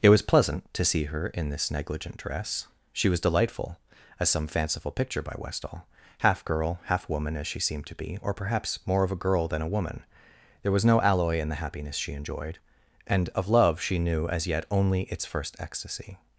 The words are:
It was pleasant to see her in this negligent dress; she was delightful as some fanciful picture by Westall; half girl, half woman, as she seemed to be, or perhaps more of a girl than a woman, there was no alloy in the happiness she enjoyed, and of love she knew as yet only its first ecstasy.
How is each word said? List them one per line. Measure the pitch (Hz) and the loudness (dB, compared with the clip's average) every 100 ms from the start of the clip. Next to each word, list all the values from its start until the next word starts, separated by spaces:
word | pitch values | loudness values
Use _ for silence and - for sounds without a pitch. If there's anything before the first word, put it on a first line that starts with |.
It | 104 | 10
was | 104 | 8
pleasant | - 156 - 87 - | 6 4 4 -2 -6
to | - 90 | -2 0
see | 80 73 | 0 -2
her | 78 82 | -2 -4
in | - 76 | -2 -4
this | 71 - | -4 -4
negligent | 73 73 78 80 - | -4 -4 -6 -6 -10
dress; | 71 73 101 - - _ _ | -8 -6 -6 -8 -10 _ _
she | - 98 | 0 2
was | 87 | 2
delightful | 90 82 117 - - 87 _ - - - | 2 2 2 -2 -8 -10 _ -20 -20 -4
as | 87 | 0
some | 80 78 | 0 -2
fanciful | 80 78 - 78 | -2 -2 -4 -4
picture | - - 80 | -4 -2 -4
by | 71 64 | -6 -8
Westall; | 62 - - - - _ - _ | -8 -8 -10 -12 -16 _ -20 _
half | 110 92 - | 2 2 -2
girl, | 80 80 85 - | 0 0 -2 -2
half | 90 - | -2 0
woman, | 76 76 78 | -2 -2 -4
as | 73 | -6
she | - | -4
seemed | - 76 73 | -4 -4 -8
to | - | -10
be, | 78 92 | -8 -6
or | - | -6
perhaps | - 98 110 - - - | -4 -2 -2 -4 -8 0
more | 95 | 2
of | 92 | 2
a | 92 | 0
girl | 95 92 82 | 2 2 2
than | 78 | -2
a | 80 | -2
woman, | 101 80 - - - - - _ _ | -2 -2 -6 -14 -20 -20 -20 _ _
there | 101 | 0
was | 98 113 | 4 6
no | 113 | 6
alloy | 98 95 85 82 | 4 4 2 0
in | 76 | -2
the | 73 | -4
happiness | 76 73 73 71 | -6 -6 -8 -8
she | - | -6
enjoyed, | 71 73 73 76 82 _ _ _ _ - | -8 -6 -6 -8 -10 _ _ _ _ 0
and | 98 90 - | 0 2 -2
of | 95 | 4
love | 117 95 82 | 6 6 4
she | - 90 | -2 0
knew | 85 80 80 | 2 0 0
as | 85 82 | -2 -2
yet | 78 - | -4 0
only | 98 98 92 | 2 2 2
its | - - - | -2 -6 -4
first | 80 78 - | -6 -6 -10
ecstasy. | - - 90 - - 92 _ | -10 -10 -10 -12 -12 -16 _